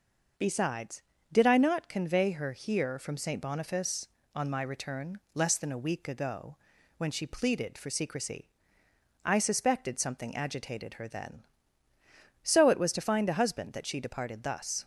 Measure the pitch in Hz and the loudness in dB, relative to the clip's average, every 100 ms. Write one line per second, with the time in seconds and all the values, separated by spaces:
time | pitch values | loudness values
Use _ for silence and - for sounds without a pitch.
0 | _ _ _ _ 202 - 170 117 113 - | _ _ _ _ 0 2 0 -2 -8 -14
1 | _ _ _ 220 233 254 294 339 _ 202 | _ _ _ 6 8 8 6 4 _ -4
2 | 170 180 196 160 143 127 - 208 131 131 | 2 4 4 0 -4 -6 -2 0 0 -4
3 | - 147 165 127 139 160 156 185 185 - | -6 -6 -4 -4 -4 -6 -4 -2 -2 -6
4 | - _ _ 147 143 135 131 135 - 135 | -8 _ _ -4 -2 -2 -4 -6 -6 -6
5 | 151 196 _ 156 165 - 151 127 143 170 | -6 -10 _ -2 0 0 -2 -4 -2 -4
6 | - 127 139 104 - 151 _ _ _ _ | -4 -4 -4 -4 -10 -18 _ _ _ _
7 | 160 - 151 - 247 220 110 - 143 - | -4 -4 -8 -2 0 0 -4 -8 -8 -4
8 | 156 139 - - - _ _ _ _ _ | -4 -6 -8 -10 -14 _ _ _ _ _
9 | _ _ - 208 208 202 247 247 - 123 | _ _ 2 2 4 2 2 2 -2 -4
10 | 139 127 117 - 143 135 - 117 107 - | -4 -4 -8 -4 -4 -6 -6 -8 -8 -10
11 | 113 104 - - _ _ _ _ _ _ | -10 -8 -10 -14 _ _ _ _ _ _
12 | _ - - _ - 320 294 - 170 - | _ -20 -20 _ 2 8 8 6 2 0
13 | - 214 202 160 233 - 98 - - 143 | 0 2 2 2 0 0 -8 -8 -8 -6
14 | 123 - 123 110 135 110 - - | -6 -6 -8 -6 -6 -6 -6 -6